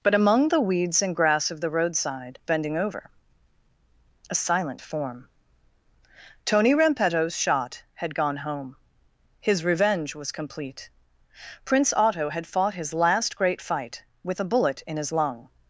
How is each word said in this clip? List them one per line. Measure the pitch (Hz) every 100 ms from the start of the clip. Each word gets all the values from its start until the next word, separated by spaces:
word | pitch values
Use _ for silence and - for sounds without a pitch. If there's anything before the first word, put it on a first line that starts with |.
But | 202
among | 208 208 233 302
the | 320
weeds | 202 180 175 165
and | 196
grass | 170 160 151 -
of | 156
the | 160
roadside | 165 170 165 151 135 127 131
Bending | - 160 151 156
over | 202 - - _ _ _ _ _ _ _ _ _ _ _ -
a |
silent | 180 - 175 160 120
form. | - 156 135 123 - _ _ _ _ _ _ _ _ - - -
Tony | - 214 220
Rampetto's | 294 320 285 190 165 165
shot | - - 143 123 - _
had | - 170
gone | 151 147 143
home; | 147 147 135 139 _ _ _ _ _ _
his | - 190
revenge | 170 165 208 190 147
was | 151 143
complete. | - 151 - 135 - - _ _ _ _ - - -
Prince | - 269 277
Otto | - 220 170 147
had | 160 170
fought | 190 196
his | 185 156
last | 160 170 202 226 -
great | 185 180
fight | - 156 123 - _ _
with | 180 185
a |
bullet | 185 247 160 135 -
in | 156
his | 147
lung. | 160 147 120 147 _